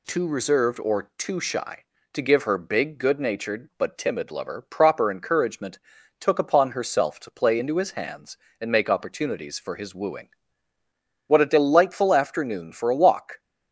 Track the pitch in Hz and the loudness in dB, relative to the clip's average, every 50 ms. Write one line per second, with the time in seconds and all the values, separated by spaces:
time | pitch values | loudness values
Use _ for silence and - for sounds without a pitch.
0 | _ - - 185 180 165 147 131 120 - 147 135 120 120 120 - - 107 107 101 | _ -6 -4 -4 -2 -2 -2 -4 2 2 2 4 4 0 -2 -2 -2 0 0 -2
1 | 98 _ _ - - - 190 175 - - - - - - - - _ _ _ _ | -2 _ _ -10 -8 -6 -6 -6 -6 -4 -6 -6 -6 -8 -14 -16 _ _ _ _
2 | _ _ - 151 131 123 143 135 - 110 101 92 82 - 107 110 139 156 151 127 | _ _ -10 -6 2 2 2 2 4 0 -2 -2 -2 -2 0 0 0 0 -4 -2
3 | 127 131 143 143 139 120 101 101 - 107 101 113 120 - _ _ 87 80 _ - | 0 0 0 0 -2 -4 -4 -4 -6 -8 -8 -10 -10 -20 _ _ -6 -6 _ -6
4 | - 90 - 92 78 - 76 69 65 - 76 110 _ _ - - 156 156 - - | -4 -4 -4 -4 -8 -6 -8 -10 -8 -8 -10 -12 _ _ 2 4 4 4 4 2
5 | 117 104 95 92 - - 165 156 131 110 - _ 101 95 90 _ _ _ _ _ | 0 -2 -2 -6 -4 -2 0 0 0 -2 -4 _ -12 -14 -14 _ _ _ _ _
6 | _ _ _ _ - - 180 - 180 - - 143 135 131 113 123 117 - - 113 | _ _ _ _ -2 -2 0 0 0 4 4 4 4 4 -2 -8 -8 -2 0 0
7 | 90 76 - - - - _ - 127 117 113 117 123 143 156 175 190 190 - - | 0 0 -4 -12 -20 -20 _ 0 2 2 2 2 -2 -2 -2 -4 -4 -4 -8 -10
8 | 85 - - 73 - - - _ _ _ _ _ 113 113 117 110 98 - 101 92 | -10 -10 -12 -14 -16 -20 -20 _ _ _ _ _ -4 0 0 0 2 2 0 0
9 | - 95 - - 156 139 107 80 76 71 71 - _ - 87 - 104 95 90 90 | -2 -10 -8 -6 -4 -4 -4 -6 -8 -12 -12 -12 _ -10 -10 -8 -10 -12 -8 -8
10 | 101 95 76 - - _ _ _ _ _ _ _ _ _ _ _ _ _ _ _ | -8 -8 -8 -10 -14 _ _ _ _ _ _ _ _ _ _ _ _ _ _ _
11 | _ _ _ _ _ _ 147 151 - - 160 151 143 139 147 165 190 185 - - | _ _ _ _ _ _ 4 4 6 4 4 4 4 6 6 6 6 4 0 -2
12 | 202 190 175 139 143 - - 170 147 123 107 90 82 80 80 - 117 117 127 143 | 2 4 4 2 2 0 -4 -6 -4 -4 -6 -8 -8 -12 -10 -4 -2 -2 2 4
13 | 175 170 104 - _ - - _ _ _ _ _ _ _ | 4 4 4 2 _ -18 -20 _ _ _ _ _ _ _